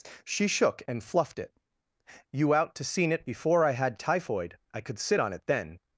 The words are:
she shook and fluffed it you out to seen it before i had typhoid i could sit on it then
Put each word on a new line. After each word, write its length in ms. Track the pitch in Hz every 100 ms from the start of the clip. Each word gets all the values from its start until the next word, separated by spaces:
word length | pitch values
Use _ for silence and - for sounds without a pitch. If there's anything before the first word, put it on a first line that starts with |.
| - -
she 240 | - - 202
shook 340 | - 170 - -
and 160 | 120
fluffed 340 | - 175 147 -
it 160 | - _ _ _ _ _ - - _
you 220 | 135 147
out 200 | 147 165
to 80 | -
seen 280 | 139 - 170
it 140 | 160
before 380 | - - 160 170
i 60 | 156
had 280 | 123 131 110
typhoid 580 | - 175 - 104 87 - _
i 80 | 110
could 160 | - 110
sit 220 | - 202
on 140 | 110
it 100 | 90 -
then 320 | 131 80 85 _